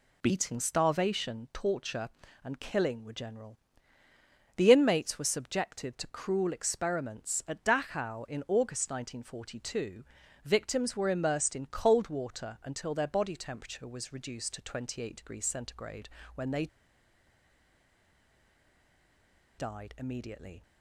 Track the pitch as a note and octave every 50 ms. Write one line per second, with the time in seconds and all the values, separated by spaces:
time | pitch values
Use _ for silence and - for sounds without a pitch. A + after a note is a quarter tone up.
0 | _ _ _ _ - F3 F#3+ F#3+ - - B2 A#2+ - - - E3 D#3+ D#3+ D3+ F3+
1 | F3+ G#3 G#3 - - C3 A2+ A2+ A#2 - - - - G3+ G3 - - - - A#2+
2 | A2 - - _ - - - - - B2+ C#3 - - - - G#3 F#3 C#3+ A#2+ A2+
3 | A2 A2 A2+ - B2+ A2+ A2 A2 A2 G#2+ G#2+ _ _ _ _ _ _ _ _ _
4 | _ _ _ _ _ _ _ _ _ _ _ - F3+ G#3 B3 C#4+ D4 B3 F3+ D#3
5 | D3+ - - - D3 - - D3+ B2+ - - F#3+ F3 - - - - C3 - -
6 | - - - - - - F#3+ F#3+ F#3 F3+ D#3+ - - - - - E3+ E3+ F3 E3
7 | C#3 A#2 G#2+ A2 - - - - - - D#3 - _ A3 A#3 C4+ C4+ - - D#3+
8 | B2 A2+ A2+ A2+ A#2+ - C#3+ C#3+ C#3+ - F#3 A3+ B3+ - C#3+ - - - C#3 B2+
9 | A#2+ - - B2 A#2 - - A#2 A#2 - - A2+ - - - A3 D3 G#2 F2+ G#2+
10 | - - - - - - - - - C#3+ G3 G#3+ - - - C4 B3 A#3 - G3+
11 | G3 G3 F#3 F3 E3 D#3 D3 D3 - - - B2+ C3+ - - - - A3+ A3 A#3+
12 | G#3+ - D3+ C#3 B2 B2 - - B2+ A2 A2+ - - C3 C#3+ - - D#3+ D3+ D#3
13 | D3+ D3 - G3 G#3 G3 E3 - - - B2+ A2+ - - - - B2 A#2+ A#2+ B2+
14 | A#2 - - C3 - C#3 B2 A2+ - - - - - - - B2+ A#2+ - - -
15 | A#2+ A2 - - - - A2 G#2+ - - - C3 A#2+ - - - A2+ A2 G#2 G#2+
16 | G#2+ - - - - - - - C3 C3 C3+ D3 D#3+ D#3 _ _ _ _ _ _
17 | _ _ _ _ _ _ _ _ _ _ _ _ _ _ _ _ _ _ _ _
18 | _ _ _ _ _ _ _ _ _ _ _ _ _ _ _ _ _ _ _ _
19 | _ _ _ _ _ _ _ _ _ _ _ - B2+ A2+ G#2 G#2 G#2 G#2 - -
20 | B2+ B2+ B2+ B2 A2+ A#2 G#2 - F2+ F#2+ E2+ F2 _ _ _ _